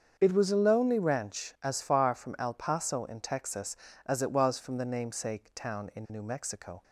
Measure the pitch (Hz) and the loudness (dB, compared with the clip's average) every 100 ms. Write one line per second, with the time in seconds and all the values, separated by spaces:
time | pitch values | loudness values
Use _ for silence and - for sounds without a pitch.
0 | _ _ 190 190 190 202 208 226 247 233 | _ _ 6 6 4 4 6 6 4 2
1 | 165 135 104 - - _ 135 131 - 139 | 2 0 -2 -10 -12 _ -4 -4 2 4
2 | 131 120 - 101 123 117 - 160 - 135 | 4 0 -8 -6 -6 -4 -4 -2 -2 -4
3 | 110 113 - 135 - 101 98 - - - | -6 -10 -6 -6 -4 -8 -8 -12 -16 -16
4 | - 135 131 135 131 127 - 127 123 123 | -4 -2 0 4 2 2 -6 -6 -4 -4
5 | 120 - 113 107 _ - 120 104 104 - | -4 -6 -6 -8 _ -10 -8 -8 -10 -12
6 | 110 110 104 131 - 101 - 90 _ | -10 -10 -8 -8 -8 -10 -14 -16 _